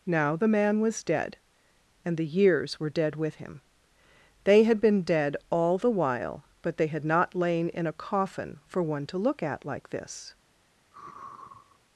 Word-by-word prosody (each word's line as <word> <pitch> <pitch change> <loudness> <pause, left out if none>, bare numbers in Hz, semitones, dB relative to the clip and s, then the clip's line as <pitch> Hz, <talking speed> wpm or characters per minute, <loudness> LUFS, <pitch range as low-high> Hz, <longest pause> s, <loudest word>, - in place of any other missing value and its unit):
Now 155 -3 +2
the 220 +7 +1
man 210 0 +3
was 220 -1 -1
dead - - -2 0.7
and 170 -2 -3
the 160 - -1
years 175 -2 +3
were 155 -1 -3
dead 155 -1 -1
with 155 0 -4
him. - - -16 0.8
They 205 +3 +9
had 225 -2 +3
been 205 -4 +4
dead 155 -5 0
all 170 +2 +2
the 245 +6 +2
while 150 - -2 0.2
but 170 -3 -4
they 160 - +2
had 155 -1 -6
not 165 +4 +2
lain 170 -1 0
in 170 0 -5
a 155 - -3
coffin 195 -3 -5
for 185 - -3
one 150 -4 -3
to 185 - -6
look 275 +9 -1
at - - -5
like - - -10
this. - - -10
170 Hz, 170 wpm, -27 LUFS, 155-200 Hz, 0.8 s, They